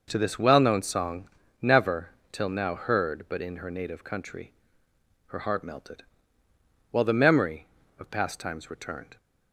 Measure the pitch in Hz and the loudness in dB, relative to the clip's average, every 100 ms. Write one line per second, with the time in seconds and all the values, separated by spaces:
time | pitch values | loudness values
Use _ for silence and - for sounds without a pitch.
0 | - 113 101 - 117 143 127 101 - 98 | -4 -2 -2 2 6 6 6 2 0 -4
1 | 87 87 98 _ _ _ 120 135 95 85 | -4 -6 -12 _ _ _ 6 6 6 -4
2 | 85 _ _ - 101 98 95 85 - 110 | -8 _ _ -6 -4 -2 -4 -4 0 0
3 | 82 76 90 90 90 87 90 87 87 82 | 0 -6 -8 -8 -8 -8 -8 -6 -8 -10
4 | - 104 - - - _ _ _ _ _ | -8 -8 -8 -14 -16 _ _ _ _ _
5 | _ _ _ 98 107 101 82 73 - - | _ _ _ -8 -4 -4 -6 -14 -14 -20
6 | _ _ _ _ _ _ _ _ _ 117 | _ _ _ _ _ _ _ _ _ 0
7 | 113 113 147 151 87 78 - _ _ _ | 2 6 6 6 2 -4 -18 _ _ _
8 | - 107 95 - 92 80 - - - 73 | -10 -4 -4 -4 -8 -8 -10 -12 -10 -12
9 | - - _ _ _ | -14 -20 _ _ _